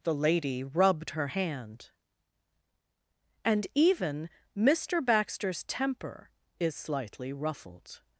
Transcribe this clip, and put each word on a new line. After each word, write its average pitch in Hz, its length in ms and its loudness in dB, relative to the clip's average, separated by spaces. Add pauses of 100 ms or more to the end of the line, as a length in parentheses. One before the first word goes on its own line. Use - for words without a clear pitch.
the 160 120 0
lady 143 480 0
rubbed 156 480 2
her 147 160 -2
hand; 135 640 -4 (1600)
and 208 280 2
even 180 540 2 (260)
Mister 294 460 2
Baxter's 214 640 0
temper - 680 -6 (280)
is 165 160 0
slightly 135 560 -6
ruffled. 139 680 -8 (180)